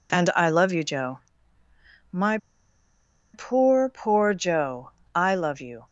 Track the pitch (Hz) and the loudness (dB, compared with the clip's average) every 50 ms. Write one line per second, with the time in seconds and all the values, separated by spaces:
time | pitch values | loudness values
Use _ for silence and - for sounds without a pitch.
0 | _ _ - 180 175 180 - - 170 165 156 175 185 185 180 165 156 - 151 135 | _ _ 0 2 2 2 2 2 2 2 4 2 2 2 0 -4 -4 -4 -6 -6
1 | 131 127 131 - _ _ _ _ _ _ _ _ _ _ _ _ _ - - _ | -6 -6 -8 -12 _ _ _ _ _ _ _ _ _ _ _ _ _ -20 -20 _
2 | _ _ - 180 196 214 214 214 _ _ _ _ _ _ _ _ _ _ _ _ | _ _ -4 -2 -2 -2 -2 -4 _ _ _ _ _ _ _ _ _ _ _ _
3 | _ _ _ _ _ _ - - - - 247 262 262 262 262 262 262 262 _ - | _ _ _ _ _ _ -20 -20 -8 -2 2 4 4 6 4 4 2 -2 _ -6
4 | - 214 208 208 208 208 202 175 - 180 165 160 147 135 127 123 131 - _ _ | -2 0 2 2 2 2 0 -2 -2 0 0 0 0 -2 -6 -10 -14 -20 _ _
5 | _ _ _ 170 180 190 190 185 165 151 143 139 135 123 120 113 117 _ | _ _ _ -2 0 0 0 0 -2 -4 -6 -6 -12 -16 -16 -16 -18 _